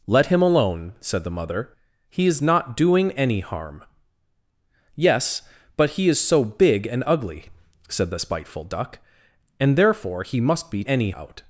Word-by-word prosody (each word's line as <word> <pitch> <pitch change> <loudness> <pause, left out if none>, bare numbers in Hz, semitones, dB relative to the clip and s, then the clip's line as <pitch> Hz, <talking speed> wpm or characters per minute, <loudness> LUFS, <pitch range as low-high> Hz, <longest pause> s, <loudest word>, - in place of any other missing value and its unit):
"Let 130 +8 +4
him 180 0 +3
alone," 95 - +2
said 95 -5 -4
the 85 0 -8
mother; 85 -1 -7 0.3
"he 180 - -1
is 170 -5 +2
not 155 -6 +1
doing 180 +4 +3
any 130 - -1
harm." 80 -4 -11 1.1
"Yes, - - +2 0.3
but 150 -1 +3
he 185 +3 +1
is 155 - +4
so 155 -5 +4
big 105 -1 +2
and 120 +2 -4
ugly," 105 - -2 0.4
said - - -2
the - - -7
spiteful - - -5
duck - - -8 0.6
"and 140 +2 +3
therefore 100 - +2
he 125 +4 -4
must 165 +6 0
be 100 0 -5
any 120 -3 -1
out." - - -15
135 Hz, 160 wpm, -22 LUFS, -, 1.1 s, Let